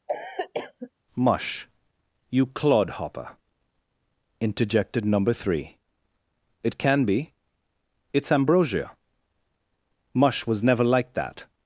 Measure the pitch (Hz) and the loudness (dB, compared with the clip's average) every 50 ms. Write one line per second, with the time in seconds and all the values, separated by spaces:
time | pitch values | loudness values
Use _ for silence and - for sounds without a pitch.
0 | _ - - - - 784 - - 349 - _ - - - _ _ 247 - _ _ | _ -8 -8 -8 -8 -12 -10 -10 -10 -8 _ -12 -12 -12 _ _ -18 -18 _ _
1 | _ _ _ 123 127 123 98 - - - - - - _ _ _ _ _ _ _ | _ _ _ 0 2 2 2 0 -4 -10 -10 -12 -14 _ _ _ _ _ _ _
2 | _ _ _ _ _ _ 123 127 131 127 131 - - 151 131 110 98 80 - - | _ _ _ _ _ _ 0 0 0 0 -2 -2 2 4 4 4 2 0 -4 -8
3 | 80 73 - - 58 - - _ _ _ _ _ _ _ _ _ _ _ _ _ | -10 -10 -10 -12 -14 -14 -18 _ _ _ _ _ _ _ _ _ _ _ _ _
4 | _ _ _ _ _ _ _ _ 113 110 104 - 120 101 - 107 98 _ - 120 | _ _ _ _ _ _ _ _ -4 -4 0 -2 -2 2 2 0 0 _ -4 -2
5 | 104 104 104 101 98 117 117 - - 101 87 76 69 - _ _ _ _ _ _ | 0 2 0 2 2 0 -2 -2 -2 -2 -2 -2 -4 -8 _ _ _ _ _ _
6 | _ _ _ _ _ _ _ _ _ _ _ _ - 117 - - - 143 135 143 | _ _ _ _ _ _ _ _ _ _ _ _ -6 -6 -4 0 0 0 2 2
7 | 127 101 95 120 156 - _ _ _ _ _ _ _ _ _ _ _ _ _ _ | 2 0 0 -2 -2 -8 _ _ _ _ _ _ _ _ _ _ _ _ _ _
8 | _ _ - 139 - - 160 139 135 135 170 185 175 123 101 80 65 - - _ | _ _ -4 -4 0 2 2 2 4 4 4 2 2 0 -2 -4 -6 -6 -14 _
9 | _ _ _ _ _ _ _ _ _ _ _ _ _ _ _ _ _ _ _ _ | _ _ _ _ _ _ _ _ _ _ _ _ _ _ _ _ _ _ _ _
10 | _ _ _ 127 139 135 117 - - 117 110 101 110 127 127 113 120 120 127 127 | _ _ _ 4 4 4 2 0 -2 -2 -2 2 4 2 4 4 4 2 2 2
11 | 123 - _ - 69 62 - - - _ _ _ _ | 0 -2 _ -8 -8 -8 -10 -16 -20 _ _ _ _